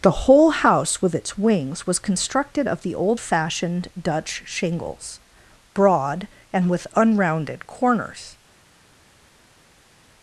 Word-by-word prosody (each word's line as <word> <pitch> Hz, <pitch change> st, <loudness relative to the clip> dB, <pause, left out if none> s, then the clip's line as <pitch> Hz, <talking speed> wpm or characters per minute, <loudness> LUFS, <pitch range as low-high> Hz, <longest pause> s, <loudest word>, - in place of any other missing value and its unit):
The 195 Hz, -, +2 dB
whole 285 Hz, +5 st, +8 dB
house, 305 Hz, -, +3 dB
with 185 Hz, -2 st, +1 dB
its 160 Hz, -, -5 dB
wings, 190 Hz, -8 st, -1 dB
was 180 Hz, -1 st, 0 dB
constructed 270 Hz, -, -2 dB
of 165 Hz, 0 st, -4 dB
the 180 Hz, -, -6 dB
old 220 Hz, +8 st, 0 dB
fashioned 175 Hz, 0 st, -3 dB
Dutch 155 Hz, -1 st, -4 dB
shingles, 170 Hz, -3 st, -6 dB, 0.5 s
broad, 180 Hz, -2 st, +2 dB, 0.2 s
and 185 Hz, -3 st, +1 dB
with 175 Hz, -1 st, -2 dB
unrounded 195 Hz, -10 st, +1 dB
corners. 250 Hz, -1 st, -3 dB
180 Hz, 110 wpm, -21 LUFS, 165-215 Hz, 0.5 s, whole